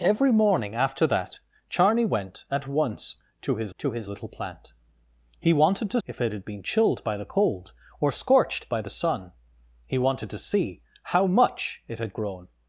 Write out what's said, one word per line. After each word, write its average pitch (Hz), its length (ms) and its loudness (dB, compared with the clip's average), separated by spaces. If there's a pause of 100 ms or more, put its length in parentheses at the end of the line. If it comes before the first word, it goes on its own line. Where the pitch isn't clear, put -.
Every 220 320 4
morning 190 400 4
after 131 320 2
that, 98 360 -2 (280)
Charney 226 360 2
went 190 440 -4
at 131 180 -2
once 139 540 -2 (200)
to 123 160 -2
his 107 200 -6
to 127 160 -2
his 110 180 -6
little 101 180 -8
plant. - 460 -10 (640)
He 165 140 2
wanted 180 380 2
to 247 140 0
if - 140 -10
it 110 140 0
had 101 100 -8
been 104 180 -8
chilled 202 400 0
by 107 140 -2
the 101 80 -6
cold, 117 480 -2 (260)
or 143 140 0
scorched - 560 2
by 113 140 -2
the 120 80 -8
sun. 107 420 -2 (540)
He 135 120 -2
wanted 127 340 0
to 107 60 -4
see 127 440 -2 (220)
how 190 220 2
much - 640 0
it 113 100 -6
had 110 140 -6
grown. 95 380 -6 (180)